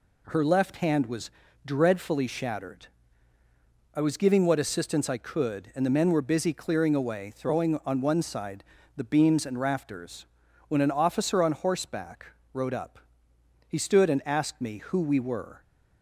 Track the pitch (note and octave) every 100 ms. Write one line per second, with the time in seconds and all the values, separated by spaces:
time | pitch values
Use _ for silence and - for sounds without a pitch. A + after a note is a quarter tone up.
0 | _ _ - D#3+ D3 F3+ F#3+ - E3+ D3+
1 | A#2 A#2 - _ _ _ C#3 C#3 E3+ F#3
2 | - D3 B2+ - B2+ G2+ F#2 F2+ - _
3 | _ _ _ _ _ _ _ _ _ D3
4 | D3+ C#3 G3 G3 F3 D3+ C#3 - - D#3
5 | C#3 B2 - E3 B2 G2 F#2+ C3+ C3 C#3+
6 | F3 D#3 B2+ D#3+ E3+ C#3+ - D#3+ D#3+ C#3+
7 | B2 G#2+ G2+ - - D#3+ E3 D3+ - C3+
8 | C#3 E3 D#3+ A#2 G2+ G2 - - _ -
9 | B2 D3+ D#3+ D#3 C#3+ B2 C3+ C3+ - F#2+
10 | F2 - - _ _ _ _ D3 C#3+ C#3+
11 | E3 - - G3 E3 D3 F#3 F3+ - G#2+
12 | F2 - - _ _ C3 B2+ B2 - -
13 | _ _ _ _ _ _ _ D#3+ - G3+
14 | F#3 C#3 - D3+ D3+ - A#2 G#2 - F#3
15 | D3+ C#3+ B2 A#2 E2+ - _ _ _ _